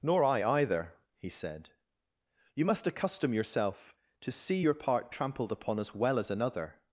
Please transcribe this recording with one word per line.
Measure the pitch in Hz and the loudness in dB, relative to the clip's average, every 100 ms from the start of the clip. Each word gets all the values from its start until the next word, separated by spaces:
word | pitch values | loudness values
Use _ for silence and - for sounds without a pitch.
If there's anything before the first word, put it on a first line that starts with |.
Nor | 151 180 | 2 4
I, | 139 127 | 4 4
either," | 107 143 135 85 82 - _ | 4 4 4 0 -2 -14 _
he | _ 92 | _ -4
said. | - 85 78 76 _ _ _ _ _ _ _ _ | -2 -4 -8 -16 _ _ _ _ _ _ _ _
You | - | 0
must | 175 220 180 | 2 2 0
accustom | - 190 - 139 | -2 -4 0 0
yourself | 110 107 120 101 - - _ _ _ | 2 0 0 -2 -4 -20 _ _ _
to | - | -4
see | - - 185 | -2 0 2
your | 156 | 2
part | 147 - 120 - | 2 0 0 -2
trampled | - 135 135 113 | -4 -4 -2 -4
upon | 107 - 107 | -4 -2 -2
as | 104 | -4
well | 101 123 131 | 0 2 2
as | 101 | 0
another." | 101 123 87 78 - _ | -2 -2 -2 -8 -12 _